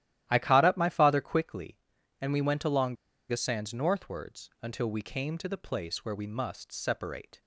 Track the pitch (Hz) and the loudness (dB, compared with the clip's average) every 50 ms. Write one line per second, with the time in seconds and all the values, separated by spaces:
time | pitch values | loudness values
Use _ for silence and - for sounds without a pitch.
0 | _ _ _ _ _ _ 123 123 - - 135 135 147 180 - 185 170 175 - - | _ _ _ _ _ _ 2 2 4 6 6 8 8 6 4 4 -2 0 4 6
1 | 151 147 143 143 - - - 160 160 - - 95 82 - - _ _ _ _ _ | 6 6 6 4 -2 0 0 0 0 0 -8 -10 -10 -10 -16 _ _ _ _ _
2 | _ _ _ _ 139 139 143 143 139 143 143 147 - 156 143 139 131 127 123 - | _ _ _ _ -4 0 0 2 2 2 0 0 0 2 2 2 2 0 -2 -8
3 | _ _ _ _ _ - 120 - - - 120 107 104 104 113 120 139 170 196 185 | _ _ _ _ _ -4 -2 -2 0 -2 -2 -2 -4 -6 -4 -2 0 0 0 0
4 | - - 95 78 - - _ - - - _ _ - 117 113 - 123 113 107 110 | -4 -8 -8 -8 -8 -10 _ -16 -20 -20 _ _ -10 -8 -4 -2 -2 -2 -2 -4
5 | 104 - - 135 135 151 160 165 - 180 196 185 - - 135 107 87 82 - - | -6 -4 -6 -6 -4 -4 -6 -6 -6 -6 -6 -8 -6 -4 -4 -4 -4 -4 -8 -8
6 | - 110 104 101 104 104 107 123 127 98 - - - _ - - - - 113 _ | -6 -6 -4 -4 -6 -6 -4 -4 -4 -6 -6 -10 -14 _ -12 -6 -4 -4 -4 _
7 | - 85 71 65 - _ - - _ | -4 -8 -8 -10 -12 _ -20 -20 _